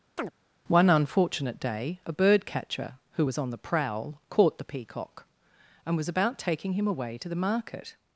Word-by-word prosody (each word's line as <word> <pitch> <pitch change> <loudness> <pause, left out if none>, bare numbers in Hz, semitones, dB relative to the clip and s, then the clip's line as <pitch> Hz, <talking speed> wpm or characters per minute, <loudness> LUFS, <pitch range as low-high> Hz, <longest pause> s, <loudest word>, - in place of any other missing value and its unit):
One 175 +2 +7
unfortunate 150 - +2
day, 130 +9 -4
a 165 - -4
bird 200 +4 +5
catcher - - -5 0.2
who 155 - +1
was 130 -3 -1
on 140 -4 -2
the 120 - -7
prowl 145 -2 -3
caught 185 -9 +4
the - - -7
peacock 130 -6 -10 0.6
and 170 0 0
was 155 0 -3
about 190 +8 +1
taking 175 +2 -2
him 205 +2 0
away 125 - -3
to 175 - -9
the 170 - -5
market. 205 +6 -3
165 Hz, 170 wpm, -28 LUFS, 135-185 Hz, 0.6 s, One